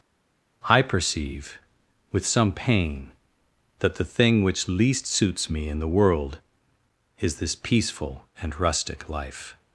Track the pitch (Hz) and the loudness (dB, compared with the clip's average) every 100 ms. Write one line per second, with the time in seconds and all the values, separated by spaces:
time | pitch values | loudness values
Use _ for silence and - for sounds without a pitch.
0 | _ _ _ _ _ _ - 120 135 95 | _ _ _ _ _ _ 4 4 4 -2
1 | - 82 71 67 - - _ _ _ _ | -2 -4 -6 -10 -14 -20 _ _ _ _
2 | _ 101 - 123 107 85 - 107 82 69 | _ -4 0 2 2 0 0 2 0 -4
3 | 65 _ _ _ _ _ _ _ 95 - | -12 _ _ _ _ _ _ _ -2 -2
4 | 87 - 117 113 95 90 - 92 123 127 | -4 2 4 6 2 0 -2 2 2 2
5 | - - 101 82 - 78 76 76 80 90 | -4 0 0 0 -4 -4 -2 -4 0 4
6 | 101 80 71 69 _ _ _ _ _ _ | 4 4 -2 -10 _ _ _ _ _ _
7 | _ _ 90 73 82 - - 117 - - | _ _ -4 -2 -6 -6 0 0 0 -6
8 | 71 65 _ - 82 73 85 73 - - | -8 -10 _ -10 -10 -2 0 0 -6 -12
9 | - 76 69 - - - _ | -10 -8 -10 -14 -18 -20 _